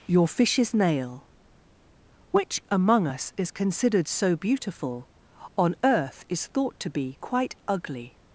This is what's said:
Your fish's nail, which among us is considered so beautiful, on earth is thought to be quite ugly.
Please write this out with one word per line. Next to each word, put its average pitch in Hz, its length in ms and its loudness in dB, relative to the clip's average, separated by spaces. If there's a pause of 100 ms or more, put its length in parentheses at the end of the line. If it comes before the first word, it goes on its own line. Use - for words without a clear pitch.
Your 175 200 4
fish's - 480 2
nail, 139 560 0 (1000)
which - 380 0
among 196 380 4
us 131 300 -6
is 180 160 -4
considered 196 560 0
so 180 280 0
beautiful, 156 760 -4 (480)
on 175 260 4
earth 196 460 0
is - 180 -4
thought - 320 -4
to 170 100 -6
be 135 300 -6
quite - 360 -4 (120)
ugly. 147 520 -6 (140)